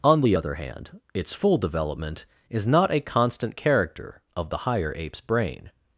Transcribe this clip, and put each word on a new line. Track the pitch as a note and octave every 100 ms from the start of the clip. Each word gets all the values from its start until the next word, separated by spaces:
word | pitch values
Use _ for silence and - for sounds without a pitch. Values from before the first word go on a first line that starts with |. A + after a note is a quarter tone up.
On | C#3 D#3
the | B2+
other | F2+ D2+
hand, | C#2+ C2+ - - G3+ _
its | - E2+
full | - G3+ E3+
development | F#2 D#2+ D2+ D2 D#2 D#2+ - _ _
is | A2+ G#2
not | D#3 F#3+
a | D3+
constant | - A#2+ A#2+ - A2+ -
character | D3+ C3 F2 - - - _ -
of | D#2+
the | D#2+
higher | - A#2 D#2
ape's | D2+ D#2+ -
brain. | - A#2 F#2 - E2 _ _